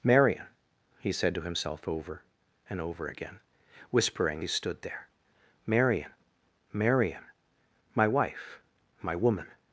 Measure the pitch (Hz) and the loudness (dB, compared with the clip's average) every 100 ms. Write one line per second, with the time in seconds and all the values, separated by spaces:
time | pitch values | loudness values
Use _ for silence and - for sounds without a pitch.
0 | 127 131 131 - - _ _ _ _ _ | 8 8 6 2 -10 _ _ _ _ _
1 | - 90 87 82 85 87 76 76 - 80 | -4 0 0 0 -6 -6 -6 -6 -6 -6
2 | 78 78 _ _ _ _ - 95 82 82 | -6 -12 _ _ _ _ -10 -6 -6 -6
3 | 73 - - 95 _ _ _ - - 123 | -10 -8 -12 -14 _ _ _ -20 0 2
4 | - - 82 76 85 - - 82 - - | 2 0 -2 -2 -4 -4 -6 -8 -10 -12
5 | - _ _ _ _ _ - 113 127 92 | -16 _ _ _ _ _ 0 2 2 0
6 | - _ _ _ _ _ _ 104 110 131 | -4 _ _ _ _ _ _ -2 2 2
7 | 95 - - _ _ _ _ _ _ - | 0 -4 -18 _ _ _ _ _ _ 2
8 | 107 131 90 - - - _ _ _ _ | 2 2 0 -6 -18 -20 _ _ _ _
9 | 90 85 117 95 71 - _ | -6 0 0 0 -6 -20 _